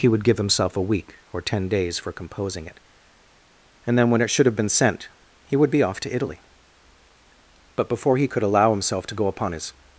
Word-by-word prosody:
He 130 - +5
would 110 -3 +2
give 120 -1 +3
himself 100 -3 +2
a 95 -2 -2
week 105 -5 -4
or - - -7
ten 95 -3 -3
days 90 -4 -1
for - - -8
composing 90 0 -8
it. - - -18 1.1
And 120 +1 +2
then, 120 -1 +5
when 120 0 +3
it 120 - +1
should 145 -3 +4
have 120 -4 +3
been 110 -3 -1
sent, - - +2 0.3
he 140 - -1
would 150 0 +5
be 150 -2 +3
off 95 - -1
to - - -6
Italy. - - -5 1.4
But - - -2
before 130 +3 +1
he 140 +1 +1
could 125 -2 -3
allow 105 +2 +5
himself 95 -3 -1
to - - -8
go 105 - +1
upon 95 -1 -4
his 80 - -8
105 Hz, 215 wpm, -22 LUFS, 95-120 Hz, 1.4 s, He